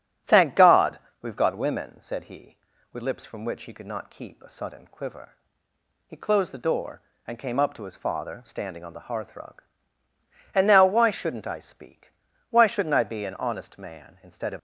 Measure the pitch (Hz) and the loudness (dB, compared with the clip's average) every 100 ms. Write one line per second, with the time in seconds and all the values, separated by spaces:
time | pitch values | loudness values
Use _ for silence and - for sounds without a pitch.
0 | _ _ - 202 156 - 185 127 78 - | _ _ 4 4 6 8 8 8 4 -2
1 | _ _ 120 - 101 95 139 117 71 - | _ _ -12 0 0 0 -4 -4 -8 -16
2 | - 95 - 87 - _ _ _ _ 120 | -10 -10 -8 -18 -18 _ _ _ _ -8
3 | 123 - - 107 113 104 - - 98 104 | -6 -6 -10 -10 -8 -8 -12 -14 -10 -10
4 | - - 110 - - - 101 73 65 - | -10 -16 -16 -16 -20 -10 -10 -10 -20 -12
5 | 135 73 - _ _ _ _ _ _ _ | -12 -12 -20 _ _ _ _ _ _ _
6 | _ 147 - 208 180 127 160 127 80 78 | _ -12 0 0 0 -4 -2 -2 -4 -12
7 | _ _ - 120 131 123 143 - 98 - | _ _ -14 -10 -4 0 0 -2 -14 -6
8 | 113 80 82 95 - - 98 82 85 82 | -4 -4 -6 -12 -10 -8 -8 -8 -12 -14
9 | - 113 101 - - - _ _ _ _ | -8 -8 -8 -14 -16 -18 _ _ _ _
10 | _ _ _ _ _ 196 202 202 190 214 | _ _ _ _ _ 0 6 6 6 4
11 | 233 - 165 120 104 82 - - 64 _ | 2 0 -6 -6 -8 -8 -10 -20 -20 _
12 | _ _ _ _ _ 233 220 - 165 139 | _ _ _ _ _ 4 4 2 0 2
13 | 110 110 98 95 127 104 - - 95 80 | 0 -4 -8 -6 -6 -6 -10 -14 -14 -14
14 | 71 92 92 - 113 95 | -20 -20 -20 -8 -8 -6